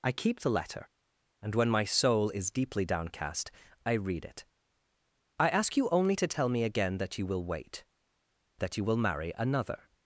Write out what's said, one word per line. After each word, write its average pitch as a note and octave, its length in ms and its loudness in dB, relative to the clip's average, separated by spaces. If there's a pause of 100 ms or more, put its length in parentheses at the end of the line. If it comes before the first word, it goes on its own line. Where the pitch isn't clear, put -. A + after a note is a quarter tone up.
I B2+ 80 2
keep A#3 280 -2
the - 100 0
letter, - 400 -2 (520)
and G#2+ 140 -4
when A#2 140 4
my A2 140 4
soul A2 480 4
is G2 200 -4
deeply B2+ 340 0
downcast E2 640 -4 (340)
I A#2+ 80 0
read F#2+ 320 -2
it. - 200 -16 (920)
I D#3 100 4
ask - 280 0
you C4+ 120 2
only F#3 260 4
to F#3+ 120 0
tell C3 220 0
me A#2+ 140 2
again G2 340 0
that F#2 200 -4
you G2 80 -2
will F#2 180 -2
wait, E2+ 400 -8 (760)
that - 180 -4
you G#2 60 0
will A2 140 2
marry E2+ 400 0
another." B2+ 520 -2 (160)